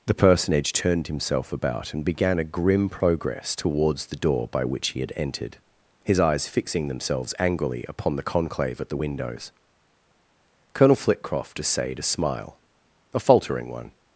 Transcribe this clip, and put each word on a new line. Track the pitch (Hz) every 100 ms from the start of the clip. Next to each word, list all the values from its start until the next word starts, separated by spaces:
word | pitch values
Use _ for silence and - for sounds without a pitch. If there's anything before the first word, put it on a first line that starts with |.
| -
The |
personage | - 98 90 - 76 71
turned | - 90 85 80
himself | 76 - 67 65
about | 71 69 57 -
and | 76
began | 76 80 92 87
a |
grim | 80 85 90 98 98
progress | - 87 82 64 57 -
towards | - 87 73 78 69 -
the | 73
door | 82 65 60
by | 67
which | 64 64 -
he | 64
had | 73
entered, | - 73 - 57 - _ _ _ _
his | - 90
eyes | 82 73 -
fixing | - - 87 73
themselves | 64 - 67 62 -
angrily | 90 87 69 60 -
upon | - 82
the | 71
conclave | - 87 82 - 67 62
at | 73
the | 71
windows. | 73 69 62 57 - _ _ _ _ _ _ _ _ _ _ _ _
Colonel | - - 131
Flitcroft | - 101 - 71 - -
essayed | 76 - 65 64
a |
smile, | 73 - 78 60 50 - _ _ _ _ _
a | 120
faltering | - 120 - 62 60
one. | 60 58 _ _